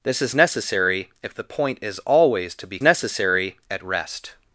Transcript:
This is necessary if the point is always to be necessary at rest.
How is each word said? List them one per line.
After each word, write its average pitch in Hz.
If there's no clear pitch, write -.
This -
is 120
necessary 98
if -
the 110
point 135
is 98
always 123
to -
be 92
necessary 95
at 95
rest. 92